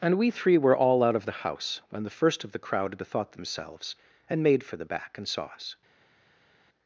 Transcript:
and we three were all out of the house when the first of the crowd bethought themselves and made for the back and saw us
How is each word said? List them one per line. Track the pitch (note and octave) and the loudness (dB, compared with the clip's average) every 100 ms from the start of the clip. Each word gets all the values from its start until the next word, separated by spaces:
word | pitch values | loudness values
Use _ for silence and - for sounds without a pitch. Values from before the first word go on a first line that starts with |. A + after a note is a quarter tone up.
and | E3+ F#3 | 2 2
we | A#3 | 2
three | - F#3 E3+ | 2 4 6
were | C3+ | 6
all | C3 C3 B2+ | 4 4 4
out | A#2+ | 4
of | A2 | 2
the | G#2 | -4
house | - F2 D2 - - _ | -6 -8 -6 -10 -10 _
when | G#2+ | -10
the | G#2 | -10
first | - D#3+ - | 0 0 0
of | G#2+ | -10
the | - | -10
crowd | - G#2 F#2+ G2 | -4 -2 -2 -6
bethought | - A#2 G#2 | -6 -6 -6
themselves | - F2 - D#2 D#2+ - - _ _ _ | -10 -12 -10 -12 -14 -14 -16 _ _ _
and | D#3+ | 0
made | D#3 C3+ | 4 2
for | - E2 | 0 -12
the | |
back | D#2+ E2+ - - | -8 -8 -8 -12
and | G2+ | -8
saw | - D2 | -8 -8
us | - - - _ _ _ _ _ _ _ _ _ _ | -12 -16 -18 _ _ _ _ _ _ _ _ _ _